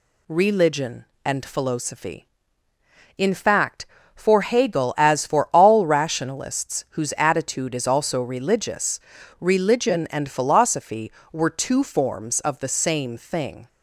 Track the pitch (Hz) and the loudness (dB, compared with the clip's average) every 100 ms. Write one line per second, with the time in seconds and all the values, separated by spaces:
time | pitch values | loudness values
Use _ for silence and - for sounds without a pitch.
0 | _ _ _ 160 202 202 170 143 127 120 | _ _ _ 0 2 4 2 2 -8 -10
1 | - _ 143 135 - - 131 123 - 120 | -20 _ -4 -4 -4 -4 -2 -4 -6 -10
2 | 92 76 _ _ _ _ _ _ _ _ | -12 -12 _ _ _ _ _ _ _ _
3 | _ - 196 185 - 202 139 _ - _ | _ -2 -2 0 2 2 0 _ -20 _
4 | _ - - 214 180 240 254 151 123 - | _ -4 2 4 4 0 2 0 -2 2
5 | 151 151 - 151 - 165 202 220 165 147 | 4 4 0 0 4 6 8 6 4 0
6 | 156 - 131 135 - - - - - - | 0 -4 -6 -8 -10 -10 -8 -10 -8 -6
7 | 147 - 156 165 151 - 131 120 127 139 | -6 0 2 2 -2 -8 -6 -4 0 0
8 | 143 131 123 127 139 226 - - - - | 0 -4 -4 -6 -2 -2 -2 -6 -6 -6
9 | _ - - _ 170 190 190 240 240 170 | _ -20 -20 _ 0 2 4 2 2 -2
10 | 160 147 139 - 131 180 240 - - 110 | -2 -4 -6 -4 2 4 2 -2 -8 -10
11 | 110 - _ 160 160 - - 254 277 - | -10 -16 _ -2 -2 -2 -2 0 0 0
12 | 127 98 110 - 147 139 131 - 175 156 | -2 -4 -6 -4 -4 -4 -6 -2 -2 -2
13 | 127 117 - 175 123 107 113 _ | -4 -10 -6 -6 -6 -10 -20 _